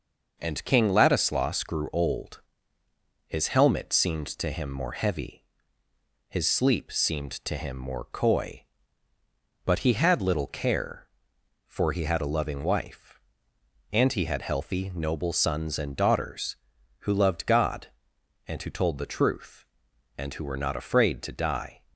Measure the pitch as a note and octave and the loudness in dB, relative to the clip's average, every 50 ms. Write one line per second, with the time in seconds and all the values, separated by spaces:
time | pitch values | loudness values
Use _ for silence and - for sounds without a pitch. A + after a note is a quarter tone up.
0 | _ _ _ _ _ _ _ _ - E2 D#2 - - - C#3 B2 A2+ G#2 F#2 G#2 | _ _ _ _ _ _ _ _ -6 -4 -4 -4 -2 2 2 4 4 4 6 6
1 | B2 D#3 D#3 G#2 - - - C2+ C2 C#2+ E2+ - - - E2 D#2 D2+ - - E2+ | 6 6 4 2 0 0 0 0 0 0 -2 -6 -6 -4 -2 -2 -2 -2 0 0
2 | E2+ D2+ C2+ A1+ - - - - _ _ _ _ _ _ _ _ _ _ _ _ | 2 2 0 -2 -6 -12 -16 -20 _ _ _ _ _ _ _ _ _ _ _ _
3 | _ _ _ _ _ _ - D#2+ - - - C3 C#3 C#3 F#2+ - - _ - - | _ _ _ _ _ _ -4 -2 -2 0 4 4 6 6 4 2 -2 _ -2 0
4 | - F2+ D#2+ D#2 D2+ - - - - D#2 C#2 - D2+ C#2 C2+ C2+ C2 A#1+ - - | 0 0 -2 -2 -4 -6 -6 -6 -4 -4 -4 -4 -4 -4 -4 -4 -6 -6 -4 -2
5 | - G#2 F2+ E2 C2 - - _ _ _ _ _ _ _ _ _ _ _ _ _ | -2 -2 0 -2 -6 -8 -10 _ _ _ _ _ _ _ _ _ _ _ _ _
6 | _ _ _ _ _ _ - F#2 D#2 - - - B2+ C3+ A#2+ D#2 - - - - | _ _ _ _ _ _ -4 -2 0 0 0 2 2 2 2 2 -2 -6 -6 -4
7 | - - D#2+ D2 C#2+ C2+ - - _ - D#2+ C#2 D2+ C#2+ C2 C2 B1+ C2 C2 A#1+ | -2 -2 -2 -4 -4 -6 -10 -10 _ -6 -6 -4 -4 -6 -6 -6 -6 -6 -6 -6
8 | A1+ _ - - - A#2 G2+ D2+ - F#2 - - _ _ _ _ _ _ _ _ | -8 _ -6 0 2 2 4 2 0 -6 -10 -16 _ _ _ _ _ _ _ _
9 | _ _ _ _ _ _ _ _ _ _ _ _ _ - F2+ - - B2+ A2 G#2 | _ _ _ _ _ _ _ _ _ _ _ _ _ 0 0 4 4 2 4 4
10 | D3+ F3 F3+ C3+ G2 F#2 F2 D#2 C#2+ - - - - B2+ G#2 C2+ G1+ E2 E2 - | 4 4 4 4 2 2 2 2 0 -4 -6 -4 -2 0 0 0 -2 -6 -10 -16
11 | - _ _ _ _ _ _ _ _ _ _ _ _ _ - - F2+ D#2+ C#2+ F2+ | -18 _ _ _ _ _ _ _ _ _ _ _ _ _ -2 0 0 2 2 0
12 | D#2+ D2+ E2+ D#2+ D2+ C#2+ D2+ D#2 D2+ D2+ C#2+ C#2 C#2+ E2+ G2+ F2 - - - - | 0 0 0 0 0 0 0 -2 -2 -2 -4 -2 0 0 0 0 -2 -6 -14 -20
13 | _ - - _ _ _ _ _ _ _ _ _ _ _ _ _ _ _ - G#2+ | _ -20 -20 _ _ _ _ _ _ _ _ _ _ _ _ _ _ _ 2 2
14 | B2+ C3 - G2+ D#2+ D2+ D2+ - - - D#2 C#2 C#2 - F#2 F#2 F#2+ F#2+ F2+ E2+ | 4 4 2 0 0 0 -2 -4 -2 -2 -2 -2 -2 -2 -4 -2 -2 -4 -4 -2
15 | D#2+ D#2 E2 D2+ F2 E2+ E2 - - F2 D2+ D#2 D#2+ D#2+ D2 - D2 C#2+ C#2 C#2 | 0 0 0 0 -2 -2 0 0 0 0 0 0 -2 -2 -2 -4 -4 -4 -2 0
16 | G2 G#2+ A#2+ - - - - - - - - _ _ _ _ _ _ _ _ _ | 2 2 4 2 0 -6 -8 -8 -8 -8 -8 _ _ _ _ _ _ _ _ _
17 | - G#2 G2+ G2 G2+ F#2+ F2 - - - A2+ A#2+ G#2 B1 G#1+ - - - _ _ | -2 0 2 4 4 2 2 0 0 2 2 4 2 0 -2 -8 -12 -18 _ _
18 | _ _ _ _ _ _ _ _ _ - E2 C#2+ - - - - F#2 E2+ D2+ C2+ | _ _ _ _ _ _ _ _ _ -8 -8 -6 -6 -8 -2 2 2 2 2 -2
19 | C#2+ - - - C#3+ A2 - - - - - - _ _ _ _ _ _ _ _ | -6 -8 0 2 2 2 2 -2 -10 -20 -20 -20 _ _ _ _ _ _ _ _
20 | _ _ _ - C#2+ C#2 - - D#2 C#2 C#2 C#2 C#2 C#2 C#2 - - - - B2+ | _ _ _ -8 -8 -6 -6 -6 -6 -4 -4 -2 -2 -2 -4 -4 -6 2 4 4
21 | A#2 F#2 C#2 B1 - - C2+ - E2 D#2+ D2 A#1 - - - - _ _ _ | 4 4 2 -2 -8 -10 -6 -4 -2 -2 -2 -4 -6 -10 -16 -20 _ _ _